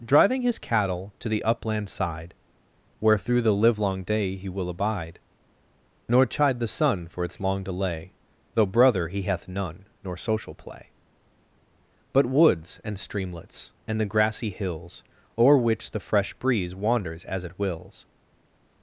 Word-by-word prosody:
Driving 195 - +5
his 245 -2 +1
cattle 100 -3 -1
to 115 - -5
the 110 -1 0
upland 110 -2 -1
side, 85 -3 -5 0.7
Where 110 -1 +5
through 120 +6 +1
the 110 -2 +4
livelong 100 -3 +2
day 100 -1 -1
he 95 0 -8
will 90 -1 -4
abide, 90 -2 -3 0.9
Nor 125 +2 +6
chide 140 -3 +1
the 120 - -1
sun 110 - +1
for 90 +1 -5
its 90 0 -6
long 95 0 -1
delay; 90 -3 -4 0.4
Though 110 -2 +5
brother 100 -4 +4
he 100 +2 -4
hath 95 -2 -2
none, 95 +1 -6
nor 90 -2 -6
social 110 +3 -3
play; - - -16 1.2
But 135 +1 +5
woods, 130 - +3
and 105 -3 -5
streamlets, 95 -5 -7
and 110 0 -2
the 110 - +1
grassy 110 +2 +1
hills, 90 -4 -7 0.3
O'er 130 +5 +8
which 115 -4 +1
the 110 - -3
fresh 100 -1 0
breeze 105 -9 0
wanders 95 -5 -1
as 95 -1 -5
it 90 +1 -11
wills. 95 -5 -5
100 Hz, 155 wpm, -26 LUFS, 90-115 Hz, 1.2 s, O'er